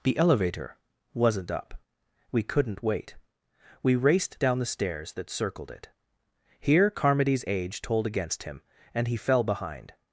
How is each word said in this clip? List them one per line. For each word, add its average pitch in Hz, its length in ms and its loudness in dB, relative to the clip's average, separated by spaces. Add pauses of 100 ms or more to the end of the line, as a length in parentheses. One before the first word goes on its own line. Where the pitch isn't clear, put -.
The - 140 2
elevator 101 600 0 (360)
wasn't 101 380 2
up. - 280 -8 (520)
We 120 100 2
couldn't 117 400 -2
wait. 107 340 -4 (680)
We 127 120 4
raced 139 460 2
down 127 200 2
the 120 140 -4
stairs 82 400 -6
that - 180 -10
circled 95 400 -6
it. - 180 -16 (720)
Here 185 300 4
Carmody's 139 560 2
age 95 340 -4
told 113 260 0
against 98 380 -4
him, 69 180 -12 (320)
and 117 120 0
he 120 100 -2
fell 127 260 2
behind. 85 500 -6 (200)